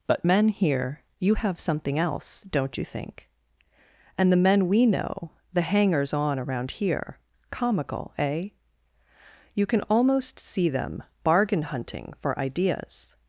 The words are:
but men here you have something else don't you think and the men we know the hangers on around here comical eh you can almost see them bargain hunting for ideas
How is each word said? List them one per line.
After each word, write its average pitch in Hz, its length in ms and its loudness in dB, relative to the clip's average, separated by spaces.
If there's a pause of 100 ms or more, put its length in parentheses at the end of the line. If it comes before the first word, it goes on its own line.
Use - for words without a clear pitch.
but - 180 0
men 202 240 4
here 143 520 0 (180)
you 202 160 2
have 196 260 -2
something 147 380 -2
else - 520 -4
don't 135 280 -2
you - 60 -4
think - 440 -12 (880)
and 185 160 4
the 180 40 6
men 190 320 4
we 220 180 4
know - 460 -2 (200)
the 180 100 0
hangers 170 520 2
on 147 240 0
around 127 340 -4
here - 460 -4 (320)
comical 214 680 -4
eh 151 320 -4 (1040)
you 202 120 2
can 208 160 2
almost 262 580 2
see - 280 0
them 131 340 -4 (220)
bargain 175 400 4
hunting 117 540 -8
for - 200 -2
ideas - 760 -4 (140)